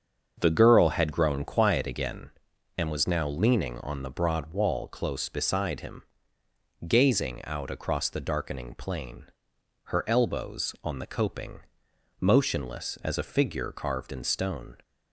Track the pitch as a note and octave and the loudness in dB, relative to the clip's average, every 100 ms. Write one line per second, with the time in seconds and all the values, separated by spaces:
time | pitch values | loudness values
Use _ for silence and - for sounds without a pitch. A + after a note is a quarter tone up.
0 | _ _ _ - E2+ D#2+ A#2 A2+ E2 D2+ | _ _ _ 0 2 6 8 8 6 4
1 | D#2+ D2 D#2 C#2+ C#2+ - G#2+ D2+ C2 C#2+ | 0 2 2 0 -2 2 2 2 -2 -4
2 | B1+ G1+ G1+ _ _ _ _ - D#2+ D2+ | -4 -6 -14 _ _ _ _ -4 -2 0
3 | F2+ E2+ D2 D2 A2 A#2+ C2+ A#1+ - C#2+ | 0 0 0 2 4 4 0 -6 -6 -6
4 | C2+ C2 E2+ D#2+ D2 F2+ G2+ B1 A1+ - | -6 0 0 0 -2 -2 0 -2 -6 -4
5 | D#2+ C2+ - D2 - F#2+ G2 C#2+ B1 G1+ | -4 -4 -6 -4 -2 -2 -2 -4 -8 -14
6 | _ _ _ _ _ _ _ _ E2+ A2+ | _ _ _ _ _ _ _ _ 2 6
7 | C#3 G#2 C#2+ A1+ - D2+ C#2 - - D2 | 6 4 -2 -6 -6 -6 -4 -6 -2 -2
8 | - D#2+ C#2 D2+ - C2+ A#1+ - - F2 | -2 -4 -2 -2 -2 -8 -8 -8 -6 -4
9 | B1+ A1+ C2 _ _ _ _ _ - F2+ | -6 -12 -16 _ _ _ _ _ -2 -2
10 | - A#2+ A2 C#2 G#1 A1 - - E2 C#2 | 2 2 2 0 -4 -6 -8 -6 -6 -4
11 | - - G#2+ - G#1+ G1+ - _ _ _ | -6 -2 -2 -2 -10 -12 -20 _ _ _
12 | _ _ F#2 B2 C#3 D#2 B1+ A#1 - - | _ _ 4 4 4 -4 -4 -8 -10 -6
13 | - D2 - - B2 C2+ A1+ - D2 C2 | -4 -4 -2 0 0 -2 -6 -6 -4 -4
14 | - C2+ A#1+ - G2 D2 A1 - _ _ | -6 -8 -6 -2 -2 -4 -8 -16 _ _
15 | _ | _